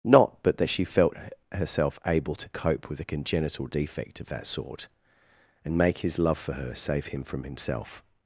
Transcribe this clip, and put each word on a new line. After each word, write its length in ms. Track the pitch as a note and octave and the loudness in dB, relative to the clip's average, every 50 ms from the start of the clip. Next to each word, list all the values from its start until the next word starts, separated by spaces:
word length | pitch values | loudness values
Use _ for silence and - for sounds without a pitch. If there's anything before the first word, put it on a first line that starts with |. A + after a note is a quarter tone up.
| - | 6
Not 340 | A2+ C3 C3+ A2+ - - _ | 10 10 10 10 8 0 _
but 160 | - F#2 E2+ | 0 0 2
that 120 | - F2 - | 2 0 0
she 140 | - - F2+ | 2 -2 -2
felt 320 | - - G2 F2 D#2 - - - - - _ _ _ | 2 4 4 4 4 2 -4 -14 -14 -16 _ _ _
herself 480 | - F#2+ F2 - - - D2+ C#2+ - - - | -4 -4 -2 0 2 2 2 0 -2 -4 -2
able 300 | F#2 E2 D#2+ C2+ D#2 D2 | 0 0 0 0 -2 -6
to 140 | - - - | -6 -8 -10
cope 400 | - - - E2+ D2+ - - - | -10 -2 0 0 0 0 -4 -10
with 100 | D2+ C#2 | -8 -8
a 60 | - | -6
congenital 640 | - D#2+ D2 C#2+ - - E2 D#2 D2 - - C2+ | -6 -6 -6 -2 -2 0 0 0 -2 -4 -6 -8
defect 520 | - - D2 D2+ D2 - - - - - - | -4 -2 -2 -2 -2 -4 -10 -10 -10 -12 -16
of 80 | - | -10
that 200 | - - A1 - | -10 -10 -8 -6
sort, 400 | - - - - C2+ - - - - _ _ _ _ _ _ _ _ _ _ _ _ _ _ _ | -6 -6 -6 -6 -8 -10 -12 -14 -16 _ _ _ _ _ _ _ _ _ _ _ _ _ _ _
and 140 | D#2 E2 | -2 2
make 220 | E2+ F2 F2 E2+ - | 4 4 4 2 0
his 180 | - F2 D#2+ | -4 -2 0
love 200 | - E2+ D#2+ D#2 | 2 2 2 2
for 160 | - - - C#2 | 0 -4 -8 -6
her 200 | C2+ C2+ B1 A1+ | -6 -6 -8 -4
save 340 | - - - D2 D2 - | -4 -2 -2 -2 -2 -4
him 160 | - - C#2 C2 | -4 -8 -8 -8
from 200 | - - C2+ C2 | -6 -8 -8 -8
himself. 600 | C#2 C2+ B1 - - C2+ A1+ G#1 - - - _ _ _ _ _ | -8 -4 -4 -2 -2 -2 -4 -6 -10 -16 -18 _ _ _ _ _